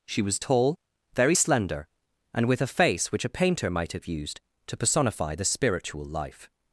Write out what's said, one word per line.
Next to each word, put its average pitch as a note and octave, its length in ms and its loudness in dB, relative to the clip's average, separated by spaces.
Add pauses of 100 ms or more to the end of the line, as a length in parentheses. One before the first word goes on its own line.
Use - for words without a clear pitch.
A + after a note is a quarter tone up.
She - 160 -2
was G2+ 180 0
tall, C3 380 2 (400)
very C#3+ 200 4
slender, G2 560 0 (460)
and A#2 140 2
with B2+ 140 2
a C3+ 60 0
face B2+ 440 2
which G#2+ 140 -2
a A#2+ 40 -2
painter F3+ 400 0
might E2+ 220 -2
have - 160 -8
used D#2 320 -6 (280)
to - 100 -10
personify G#2+ 580 0
the F#2+ 80 -4
spiritual E2+ 600 -2
life. D2 440 -8 (240)